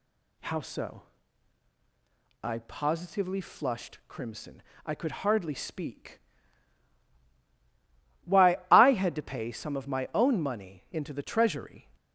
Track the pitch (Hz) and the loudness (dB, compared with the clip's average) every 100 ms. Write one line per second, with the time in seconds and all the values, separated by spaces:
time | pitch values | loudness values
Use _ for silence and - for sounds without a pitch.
0 | _ _ _ _ - 160 - - 110 - | _ _ _ _ -6 -6 -4 -6 -6 -8
1 | - _ _ _ _ _ _ _ _ _ | -20 _ _ _ _ _ _ _ _ _
2 | _ _ _ _ 120 117 - - 147 165 | _ _ _ _ -6 -6 -8 -4 -2 -2
3 | 175 - 180 190 - - 143 117 - - | -4 -4 -4 -4 -6 -6 -4 -4 -8 -20
4 | _ - 120 110 - 69 - - - 151 | _ -10 -8 -8 -14 -18 -20 -14 -10 -6
5 | 160 - 202 220 170 143 - - 156 - | -6 -2 0 0 -2 -8 -10 -8 -8 -10
6 | - - _ _ _ _ _ _ _ _ | -20 -20 _ _ _ _ _ _ _ _
7 | _ _ _ _ _ _ _ _ _ _ | _ _ _ _ _ _ _ _ _ _
8 | _ _ 170 190 185 175 - 185 262 214 | _ _ 2 6 6 4 8 10 10 6
9 | 190 143 - 131 113 - 156 143 127 131 | 0 -2 -6 -6 -6 -6 -6 -6 -2 -4
10 | 131 170 269 220 147 113 95 92 _ 165 | 0 2 4 4 0 -4 -10 -18 _ -6
11 | 147 139 - 220 226 143 - - - - | -4 -8 -4 2 2 0 -10 -16 -20 -20
12 | _ | _